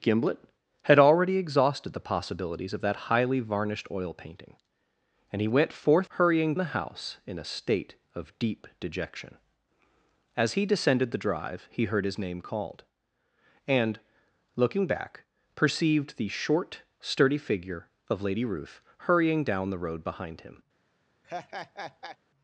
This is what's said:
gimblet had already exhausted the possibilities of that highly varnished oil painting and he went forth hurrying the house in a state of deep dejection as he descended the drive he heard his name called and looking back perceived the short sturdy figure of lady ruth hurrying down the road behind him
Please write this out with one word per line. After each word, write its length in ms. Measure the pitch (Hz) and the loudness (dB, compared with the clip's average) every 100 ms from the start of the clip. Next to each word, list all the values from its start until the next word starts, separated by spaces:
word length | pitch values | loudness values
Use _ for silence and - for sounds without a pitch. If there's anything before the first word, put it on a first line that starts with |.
gimblet 380 | 113 110 151 - - _ _ _ | 2 2 0 -4 -12 _ _ _
had 160 | - 139 | 6 8
already 380 | 143 170 180 190 | 10 6 2 0
exhausted 560 | 170 139 131 139 - | 0 2 2 0 -10
the 60 | - | -10
possibilities 720 | - 92 - 90 90 85 95 | -4 -4 -4 -6 -6 -6 -6
of 80 | 101 | -4
that 260 | 101 104 - | -2 -4 0
highly 320 | 117 127 131 | 2 2 0
varnished 500 | 110 104 104 107 - | 0 -2 -2 -4 -6
oil 220 | 98 90 | -6 -6
painting 420 | - - 82 - - _ _ _ _ _ _ _ | -8 -16 -18 -20 -20 _ _ _ _ _ _ _
and 100 | 101 | -2
he 60 | 107 | 2
went 240 | 127 147 | 2 2
forth 360 | - - 160 180 | 0 4 4 2
hurrying 440 | - 175 165 160 151 | 2 2 4 2 -2
the 160 | 170 | -2
house 440 | 113 82 - - - - | -4 -6 -10 -14 -14 -10
in 120 | 87 | -10
a 60 | |
state 500 | 78 - - 101 - - _ | -8 -8 -2 -2 -2 -18 _
of 220 | - 80 _ | -12 -12 _
deep 280 | 113 - - _ | -4 -4 -14 _
dejection 580 | 90 90 82 - - - _ _ _ _ _ _ _ _ _ - | -8 -6 -8 -10 -18 -20 _ _ _ _ _ _ _ _ _ -2
as 180 | 113 | 0
he 120 | 196 202 | 0 0
descended 460 | 202 - 127 123 | 2 2 2 0
the 60 | 107 | -2
drive 500 | 104 80 73 90 - | -2 -2 -6 -10 -10
he 160 | - 107 | -4 0
heard 180 | 107 | 0
his 140 | 98 95 | -2 -4
name 240 | 92 87 | -6 -8
called 420 | - 110 95 - _ _ _ _ _ _ _ _ - | -6 -6 -6 -12 _ _ _ _ _ _ _ _ 0
and 340 | 131 113 104 _ _ _ _ _ - | 2 2 -2 _ _ _ _ _ 0
looking 320 | 123 196 175 | 2 2 0
back 360 | 104 - - _ _ _ | -2 -4 -14 _ _ _
perceived 640 | - 147 - 160 151 143 - | 0 2 2 2 2 -2 -6
the 100 | 104 | -6
short 540 | - - 104 - - _ _ | -4 -2 -2 -2 -14 _ _
sturdy 380 | - - 139 147 | -10 2 4 2
figure 500 | - 101 90 85 - _ _ | -2 -4 -2 -10 -12 _ _
of 140 | 95 | -2
lady 220 | 98 98 | -2 -2
ruth 360 | 120 85 - - _ _ | -2 -4 -8 -18 _ _
hurrying 440 | - 175 165 156 | 2 4 4 2
down 280 | 135 98 95 | 0 -2 -2
the 80 | 92 | -4
road 240 | 85 82 | -4 -4
behind 380 | 82 - 87 80 | -8 -8 -12 -12
him 220 | - - _ _ _ _ _ _ _ 175 151 - 269 - 170 _ 175 - _ _ | -18 -20 _ _ _ _ _ _ _ -12 -12 -14 -14 -14 -14 _ -18 -18 _ _